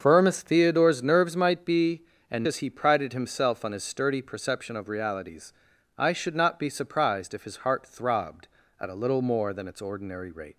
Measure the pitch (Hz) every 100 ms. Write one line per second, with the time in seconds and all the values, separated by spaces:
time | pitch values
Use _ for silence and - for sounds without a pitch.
0 | 143 170 190 175 - 165 170 165 165 135
1 | 131 175 170 170 180 175 - 170 165 165
2 | _ _ _ 117 113 - 135 - 147 147
3 | 139 127 123 - 131 113 110 101 - -
4 | 139 135 131 107 - 127 - 113 104 107
5 | 110 98 85 80 - _ _ _ _ -
6 | 147 175 - 156 170 - 147 - 131 156
7 | 143 98 90 104 107 - 131 131 - -
8 | 120 110 82 80 - _ _ _ 92 95
9 | 120 131 123 117 104 98 95 - 98 98
10 | 98 92 92 80 76